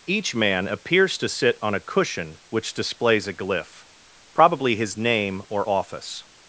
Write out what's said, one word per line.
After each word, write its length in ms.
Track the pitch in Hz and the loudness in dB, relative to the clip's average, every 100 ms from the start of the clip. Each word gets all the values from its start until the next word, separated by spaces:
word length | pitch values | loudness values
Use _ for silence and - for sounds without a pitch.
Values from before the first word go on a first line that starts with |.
| - | -2
Each 260 | 208 196 | -2 -2
man 340 | 120 107 92 98 | 0 2 2 -2
appears 500 | 104 - 180 190 - | -6 0 2 2 0
to 100 | 113 | -6
sit 280 | - 123 - | 0 0 2
on 140 | 107 | -2
a 40 | 98 | -2
cushion 600 | - 202 170 - 80 - - | -2 -2 -2 -4 -10 -14 -6
which 240 | 113 - | -6 -4
displays 540 | - 107 - 120 110 95 | -6 -6 0 2 2 0
a 60 | |
glyph, 520 | 90 95 90 - - - - - - - | -6 -4 -4 -4 -20 -20 -20 -20 -20 -6
probably 420 | - 165 160 131 | 4 4 6 0
his 220 | 107 110 92 | 0 -2 -2
name 460 | 117 113 101 95 - | 0 2 0 -4 -4
or 220 | 104 104 | -2 0
office. 560 | 98 - - - - - - | 0 -2 -10 -12 -14 -16 -20